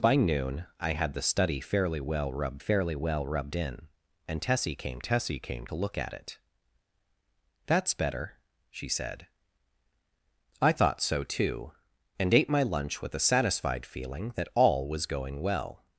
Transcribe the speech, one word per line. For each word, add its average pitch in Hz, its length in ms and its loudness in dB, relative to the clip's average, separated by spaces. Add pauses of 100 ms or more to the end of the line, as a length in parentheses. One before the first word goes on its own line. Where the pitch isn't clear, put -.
By 117 140 6
noon 76 500 2 (140)
I 82 140 -2
had 76 200 0
the 71 80 -4
study 85 400 2
fairly 87 400 0
well 71 320 0
rubbed 69 300 -4
fairly 92 380 2
well 76 300 0
rubbed 71 280 -2
in 76 320 -4 (420)
and 80 140 -2
Tessie 123 320 -2
came - 300 -8
Tessie 117 340 -2
came 60 280 -8
to - 120 -8
look 95 220 -4
at 65 160 -6
it. - 240 -14 (1300)
"That's 180 280 2
better," 71 460 -4 (300)
she - 200 -10
said. 55 380 -6 (1300)
I 151 120 6
thought - 280 2
so 71 220 0
too, 64 480 -2 (480)
and 92 140 4
ate 135 160 6
my 143 140 4
lunch 76 380 -2
with 78 140 -6
a 73 100 -2
satisfied 90 600 2
feeling 69 500 -8
that - 180 -2
all 73 360 4
was 78 180 -2
going 69 340 -4
well. 87 440 -4 (140)